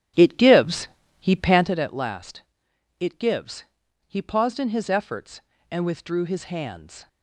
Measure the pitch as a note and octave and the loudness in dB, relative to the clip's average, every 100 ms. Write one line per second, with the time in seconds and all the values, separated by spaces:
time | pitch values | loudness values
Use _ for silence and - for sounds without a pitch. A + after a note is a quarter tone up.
0 | _ - F3 - B3+ G#3+ D3 - - _ | _ 4 4 6 8 8 4 -8 -12 _
1 | _ _ - F#3 - F3+ F3+ E3+ C#3 C3 | _ _ -2 0 4 2 2 -4 -6 -6
2 | A#2+ F#2+ - - _ _ _ _ _ _ | -8 -8 -16 -20 _ _ _ _ _ _
3 | F3 _ A#3 D3+ D2 - - _ _ _ | -8 _ -4 -4 -8 -18 -20 _ _ _
4 | _ G3 - G#3+ A#3+ A3+ B3+ A3+ G3+ G3 | _ -10 -4 -2 -2 -4 -4 -4 -2 -4
5 | - G#2+ - - _ _ _ E3+ F3 E3 | -4 -14 -12 -20 _ _ _ -6 -4 -6
6 | - F3 F3 F#3 - F3 C3+ F2 D#2 - | -6 -6 -4 -8 -8 -10 -10 -12 -18 -20
7 | - _ | -20 _